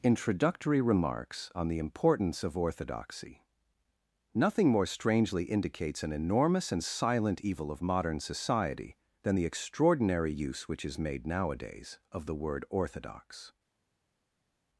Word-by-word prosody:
Introductory 135 - +3
Remarks 85 - 0
on 85 -2 -2
the 85 0 -2
Importance 85 - +1
of - - -3
Orthodoxy 85 -2 -6 0.9
Nothing - - +5
more - - +4
strangely 110 -6 +2
indicates 90 -6 -3
an 75 -1 -3
enormous 135 - +2
and 85 -3 0
silent 110 -4 +1
evil 85 -7 -4
of 75 - -8
modern 90 -4 0
society - - -2 0.3
than 100 -1 +2
the 90 -3 +2
extraordinary 95 - +2
use 75 -3 -5
which - - -6
is - - -6
made 75 -2 -4
nowadays 85 -6 -5
of 75 - -8
the 80 - -4
word 75 -2 -5
"orthodox." - - -6
90 Hz, 125 wpm, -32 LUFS, 80-110 Hz, 0.9 s, Nothing